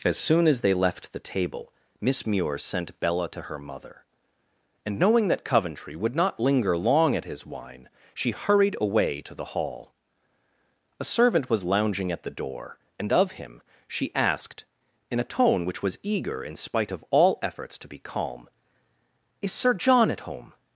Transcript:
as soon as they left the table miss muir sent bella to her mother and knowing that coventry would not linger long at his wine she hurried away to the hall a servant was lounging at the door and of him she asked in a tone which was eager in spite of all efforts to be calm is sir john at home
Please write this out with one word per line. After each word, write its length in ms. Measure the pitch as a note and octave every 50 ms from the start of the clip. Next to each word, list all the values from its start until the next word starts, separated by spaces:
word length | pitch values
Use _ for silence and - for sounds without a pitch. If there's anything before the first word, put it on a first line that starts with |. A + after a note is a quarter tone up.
| -
as 140 | F2+ E2
soon 300 | - - - D#3+ E3+ E3+
as 140 | D#3+ C#3 A#2+
they 120 | - G2 F#2+
left 400 | F2+ F#2 F2+ - - - - -
the 60 | D#2+
table 520 | - - - F#2+ F2+ D#2+ - A#1+ A1 - _ _ _ _ _ _
miss 260 | G2+ A#2+ C3 - -
muir 320 | A2+ G#2 F#2+ F2 D2+ C#2+
sent 420 | C#2+ - - - F#2 F2 - - _
bella 300 | F2+ E2+ F2 F2+ F2 D#2+
to 140 | - F2 E2
her 160 | - D#2+ C#2+
mother 460 | C#2+ C#2+ C#2 C2+ - - - - _ _ _ _ _ _ _ _ _ _ _ _ _ _ _ _ _
and 140 | G#2 G2+
knowing 300 | G2+ E3 G#3 A3+ A#3 G#3+
that 180 | F#3 D3 - _
coventry 500 | - C3+ A2+ F#2 E2+ D2+ - - - D2+
would 200 | E2 G2 A#2 B2+
not 260 | D3+ F3+ G3 - -
linger 380 | A#2 C3+ C#3 C3 G#2+ F#2+ F2
long 400 | E2+ F#2 A2+ C3+ D#3 E3 D3+ A2+
at 80 | E2+ D#2
his 200 | F2+ D2+ C#2+ -
wine 440 | D2+ C#2+ B1+ B1 B1+ B1 B1+ B1+ - _ _ _ _ _
she 180 | - - B2
hurried 460 | G#2 - - - G#3 G3+ G3 G3+ F#3 -
away 400 | G#2+ G2+ G2+ A2 F#2+ D#2+ D2 D2
to 160 | - - F2
the 160 | - C#2+ -
hall 400 | - F2 D#2 C#2+ B1+ A#1 A1+ _ _ _ _ _ _ _ _ _ _ _ _ _ _ _ _ _ _ _ _ _ _ _
a 40 | C3+
servant 440 | - - - A#3+ B3 G3+ D#3+ B2+ -
was 140 | A#2 G2+
lounging 480 | F#2 F2 G2 G#2 G#2+ A2 F#2+ F#2+ F#2+ F2+
at 100 | E2+ -
the 100 | - E2
door 480 | C#2+ - D2+ C2+ C2 A#1+ A#1 C2 - _ _ _ _ -
and 120 | G2+ G2+
of 300 | A#2+ D3+ G3 - - -
him 220 | D2 A#1+ - - _ _ _ _ _
she 280 | _ - - C3+ - _
asked 500 | C#3 B2 F#2+ D#2 - - - - - - _ _ _ _ _ _ _ _ _
in 100 | B2 A#2+
a 120 | A#2+ _
tone 340 | - - B3+ F#3+ A2 F2+ F2
which 160 | F2+ F2 -
was 160 | - F#2+ - -
eager 400 | - G3+ G#3+ F#3 B2 F2 C2+ C2
in 140 | B1+ D2 D#2
spite 340 | - - - - A2+ A2 -
of 120 | F#2 E2 - _
all 300 | - C#3+ E3+ F#3+ - -
efforts 380 | - F2+ - - C2+ - - -
to 100 | - D#2
be 80 | -
calm 540 | - _ - - A2 E2 C#2 B1 B1 A#1 _ _ _ _ _ _ _ _ _ _ _ _ _ _ _ _ _ _ _
is 100 | - F#3+
sir 220 | - - - B3+
john 380 | A#3 F3+ - B3+ C4 B3 A#3 D#3
at 180 | G#2 - - -
home 240 | D2 B1 - - - _ _ _ _